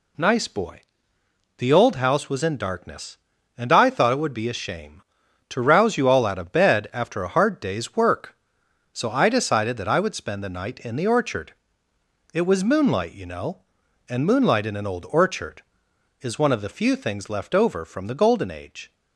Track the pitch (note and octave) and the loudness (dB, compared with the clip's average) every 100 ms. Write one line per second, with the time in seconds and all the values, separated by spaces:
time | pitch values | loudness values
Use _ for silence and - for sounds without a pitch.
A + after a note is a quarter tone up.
0 | _ - E3+ A3+ - G#2 E2 - _ _ | _ -2 0 0 -2 -6 -8 -12 _ _
1 | _ _ _ _ _ _ B2 D#3 B3 D3 | _ _ _ _ _ _ 4 6 6 4
2 | B2+ C#3 - C3+ D#3+ D3 G2 F2+ - D2+ | 0 0 -2 -2 -2 -2 -4 -6 -10 -16
3 | - - _ _ _ - B2 E3+ B3+ C4 | -16 -20 _ _ _ -10 4 4 4 4
4 | A#2+ C3+ D#3 A2 A2+ A2+ - E2+ D2+ E2+ | 2 2 -4 -4 -6 -6 -10 -12 -14 -20
5 | _ _ _ _ _ - B2 E3+ A3 D#3+ | _ _ _ _ _ -2 4 6 4 2
6 | C3 C3 A2 F#2 F2 D#3+ F#3+ A2 G#2+ B2 | 4 4 2 -4 -4 2 4 2 -2 -8
7 | A#2+ G#2+ F2+ D#3+ G#3+ F3+ G2 G2+ A#2 - | -6 -6 -2 2 2 0 -8 -6 -6 0
8 | A3+ - - _ _ _ _ _ _ - | 0 0 -6 _ _ _ _ _ _ -8
9 | A#2 A#2+ F#3+ B3 - A#2 G#2+ A#2+ F#2+ C#3+ | -6 2 2 2 2 2 2 -4 -2 0
10 | G#3 - - G2+ G2 F2+ G2+ - A#2+ A#2 | -2 -6 -8 -8 -6 -6 -8 -10 -8 -4
11 | G3 A#3+ A#3 F2+ D2+ _ _ _ _ _ | 0 0 -2 -8 -10 _ _ _ _ _
12 | _ _ _ D#3+ F3 G3 G3+ D4+ C4+ G#2+ | _ _ _ -4 0 2 2 4 4 2
13 | E2+ F#2+ F2+ F2 B2 F#3+ _ _ _ _ | -2 -10 -12 -8 -8 -10 _ _ _ _
14 | - B2 D#3 C4+ A3 A2 G#2+ G2+ G#2 F2+ | -8 -2 2 2 4 2 0 -6 -6 -6
15 | - D3+ F#3 - D#2+ - _ _ _ _ | -2 2 2 0 -12 -14 _ _ _ _
16 | _ _ B2 G#2+ D3 A#2 G2+ - A#3 C4+ | _ _ -10 0 0 2 -4 -2 -2 0
17 | A#2 G2+ F#2+ G#2 - F3+ A3+ E2+ E2 - | -4 -6 -6 -8 -2 0 0 -2 -10 -10
18 | G2 C3+ G#3+ A#3+ G2 D#2 D2 - - _ | -8 0 2 2 -4 -8 -14 -18 -20 _
19 | _ | _